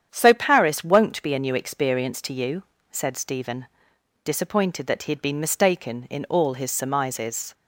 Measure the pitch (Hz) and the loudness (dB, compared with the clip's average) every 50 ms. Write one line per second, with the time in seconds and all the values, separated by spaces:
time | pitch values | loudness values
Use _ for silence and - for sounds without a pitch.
0 | _ _ - - - 233 240 - - - 285 254 190 151 151 - - 165 185 214 | _ _ -4 6 6 6 6 6 4 4 4 6 6 2 0 -4 0 4 6 6
1 | 220 156 - - - 156 139 135 135 131 127 123 - - - - 147 131 127 127 | 6 4 -2 -6 -4 -4 -2 -2 -2 -2 -2 -2 -4 -6 -4 -2 0 0 0 0
2 | 127 131 123 - - - 135 127 123 127 151 190 - _ _ _ _ _ - - | -2 -4 -6 -8 -10 -8 -6 -4 -4 -4 -6 -8 -10 _ _ _ _ _ -8 -6
3 | - 135 127 - - - 139 127 127 - 120 127 127 _ _ _ _ _ _ _ | -6 -4 -6 -6 -8 -6 -6 -6 -4 -6 -8 -8 -10 _ _ _ _ _ _ _
4 | _ _ _ _ _ 151 147 - 185 _ - 208 196 185 - - 139 - 123 - | _ _ _ _ _ -6 -4 -4 -4 _ 0 0 0 0 -2 -6 -4 -4 -4 -4
5 | - - 151 135 - 143 143 147 160 151 - _ 202 190 180 - - 123 117 120 | -2 -6 -6 -4 -4 -4 -4 -2 -4 -4 0 _ 4 4 4 0 -6 -10 -10 -10
6 | 123 - - 143 - _ - 175 160 139 131 127 135 127 - - 131 135 139 143 | -10 -10 -10 -10 -6 _ 0 2 2 0 0 -4 -6 -6 -4 -4 -4 -2 -2 -2
7 | 135 131 123 - 113 117 117 - - - - _ _ | -2 -2 -4 -6 -8 -6 -6 -8 -10 -12 -14 _ _